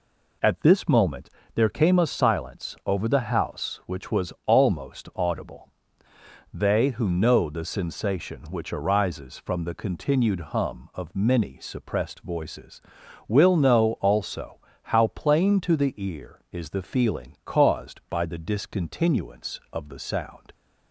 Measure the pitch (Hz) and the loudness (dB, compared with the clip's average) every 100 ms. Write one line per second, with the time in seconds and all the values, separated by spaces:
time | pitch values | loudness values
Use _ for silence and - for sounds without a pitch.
0 | _ _ _ _ 107 95 151 196 - 127 | _ _ _ _ 0 4 4 4 4 4
1 | 92 65 - _ _ - 110 - 165 180 | 4 -2 -14 _ _ 0 0 4 2 4
2 | 165 - 120 92 64 62 - - - 98 | 0 2 2 2 -4 -14 -18 -8 -2 0
3 | 113 131 110 117 85 - - - - 92 | 2 0 0 0 0 -4 -10 -10 -8 -8
4 | - 104 90 - - 117 135 78 67 - | -2 -2 -2 -8 2 4 4 0 -6 -14
5 | - - 87 82 - - - _ _ _ | -14 -4 -2 -2 -8 -16 -20 _ _ _
6 | _ _ - - _ 85 101 107 139 113 | _ _ -20 -20 _ -2 2 4 2 0
7 | 107 87 113 123 80 78 85 - 85 - | 0 2 4 4 2 -4 -6 -4 -4 -4
8 | 104 95 - 67 76 87 - 80 80 101 | -4 -4 -6 -12 -8 -8 -6 -4 0 2
9 | 98 76 67 - - 87 85 85 104 87 | 0 -4 -12 -14 -4 -4 -4 -6 -6 -4
10 | - 135 117 92 82 113 85 62 64 - | -2 0 2 0 -4 -4 -4 -6 -12 -10
11 | 87 95 110 127 85 67 - - - 98 | -6 -2 2 2 0 -8 -12 -12 -4 -4
12 | 87 - 90 85 78 - - - - - | -4 -8 -8 -6 -6 -12 -18 -20 -20 -20
13 | - - - 120 180 175 135 117 110 - | -20 -20 2 6 6 6 4 6 4 2
14 | 98 104 - - - - _ _ - 113 | 0 0 -2 -10 -10 -14 _ _ 0 2
15 | 113 - 147 156 190 202 - 156 139 - | 2 0 2 2 4 0 0 0 0 -2
16 | 98 78 62 - _ 87 78 98 - 127 | -6 -6 -12 -20 _ -8 -4 -6 -2 0
17 | 120 76 64 - - 151 139 67 67 - | 0 0 -8 -18 -4 2 4 2 -6 -20
18 | _ 87 85 82 80 104 - 98 85 - | _ -4 -4 -4 -4 -4 -4 -4 -4 0
19 | 175 127 62 60 - - _ 85 73 - | 0 0 -2 -10 -12 -12 _ -10 -10 -12
20 | - 95 - - - - _ _ _ | -6 -6 -6 -16 -20 -20 _ _ _